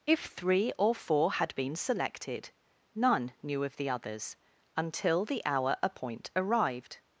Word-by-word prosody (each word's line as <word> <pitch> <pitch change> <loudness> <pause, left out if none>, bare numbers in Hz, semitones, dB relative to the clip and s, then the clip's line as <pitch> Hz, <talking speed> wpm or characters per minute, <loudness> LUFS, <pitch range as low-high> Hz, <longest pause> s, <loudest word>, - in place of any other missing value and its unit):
If 320 +1 +5
three 185 +6 +2
or 215 +4 +5
four 155 -8 +2
had - - +1
been 135 +3 -2
selected 245 +9 -2 0.4
none 220 - +3
knew 140 -1 -2
of 140 -1 -4
the 140 -1 -2
others 110 -4 -4 0.4
until 165 +3 +1
the 265 0 -3
hour 135 -2 +2
appoint 130 -11 -4
arrived. 185 - +1
160 Hz, 140 wpm, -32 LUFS, 135-205 Hz, 0.4 s, If